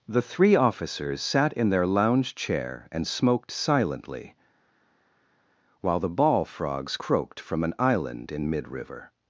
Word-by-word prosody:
The 120 +2 +1
three 185 +11 +5
officers 75 - 0
sat 145 +2 +2
in 115 -3 +1
their 90 -2 +2
lounge 115 +7 +2
chair 60 -1 -4
and 80 0 -4
smoked 125 -2 +1
silently, - - -2 1.5
while 85 0 0
the 95 - -2
ball 85 - +3
frogs 70 -1 -5
croaked - - -2
from 80 0 -3
an 80 - -2
island 80 - -1
in 75 0 -4
mid 75 -2 -4
river. - - -12
95 Hz, 140 wpm, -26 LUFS, 75-125 Hz, 1.5 s, three